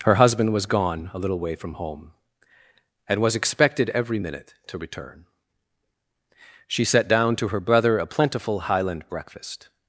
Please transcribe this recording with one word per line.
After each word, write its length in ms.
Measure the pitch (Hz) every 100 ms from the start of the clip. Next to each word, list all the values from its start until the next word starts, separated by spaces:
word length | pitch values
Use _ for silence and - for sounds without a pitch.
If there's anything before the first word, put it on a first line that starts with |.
Her 120 | 110
husband 380 | 101 123 113 110
was 120 | 107
gone 460 | 95 110 92 80 87
a 60 | 95
little 200 | 95 92
way 160 | 85
from 180 | 80 90
home; 400 | 80 82 73 80 _ _ _ _ _ _ _ _ _ -
and 140 | 101
was 140 | 113
expected 540 | 110 - - 147 - 110
every 300 | 120 117 110
minute 360 | 85 69 - _ -
to 100 | 87
return. 480 | 82 - - 76 82 _ _ _ _ _ _ _ _ _ _ _ - - _
She 160 | -
set 240 | 117 120 107
down 280 | 110 113 113
to 120 | 107
her 120 | 104
brother 380 | 92 117 117 110
a 80 | 82
plentiful 540 | - 151 120 - 104
Highland 480 | - 95 95 82 -
breakfast. 600 | 82 - - - - - _